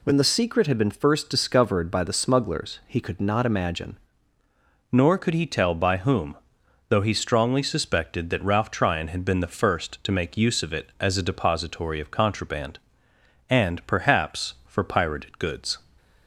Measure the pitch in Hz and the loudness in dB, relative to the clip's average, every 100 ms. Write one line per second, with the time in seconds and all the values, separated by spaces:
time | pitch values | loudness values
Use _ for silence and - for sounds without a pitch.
0 | - 139 135 - 233 254 156 117 104 - | 2 4 4 2 2 2 2 2 0 2
1 | 143 151 - 139 - 127 113 95 82 90 | 2 2 0 -2 2 4 4 2 0 -2
2 | 87 - - 127 104 80 - - _ 123 | -2 -2 2 2 2 -6 -6 -16 _ -4
3 | - 90 101 110 123 101 87 87 - - | -4 -4 0 0 0 0 -2 -4 -8 -14
4 | _ _ _ _ _ _ _ _ _ 127 | _ _ _ _ _ _ _ _ _ 4
5 | 143 190 - 165 170 - 90 82 90 92 | 4 4 0 -2 -2 0 0 2 0 2
6 | 110 123 73 - _ _ _ _ _ 104 | 0 0 -2 -12 _ _ _ _ _ 2
7 | 107 107 - 117 117 135 139 156 - 87 | 2 -2 2 2 4 0 -2 -6 -2 -2
8 | 80 - 85 85 92 104 107 - 110 80 | -2 -6 -4 -4 2 2 0 -2 0 0
9 | 80 90 95 92 87 - 107 85 - - | -4 -4 0 0 -2 0 0 0 -6 -10
10 | - 95 85 - 117 - 80 78 - _ | -2 -2 -2 0 0 0 -6 -8 -10 _
11 | 98 95 92 85 95 82 82 - 82 78 | -2 0 -4 0 0 0 -4 -8 -6 -6
12 | 76 - 110 - 80 73 67 - _ _ | -6 0 0 -2 -8 -8 -8 -14 _ _
13 | _ _ _ _ _ 127 92 85 - 98 | _ _ _ _ _ 2 2 -2 -2 0
14 | - 117 76 - - - _ - 92 101 | 2 2 0 -8 -10 -12 _ -6 -2 0
15 | 85 73 - - 85 64 - - _ _ | 0 -4 -10 -6 -6 -6 -10 -10 _ _
16 | _ _ | _ _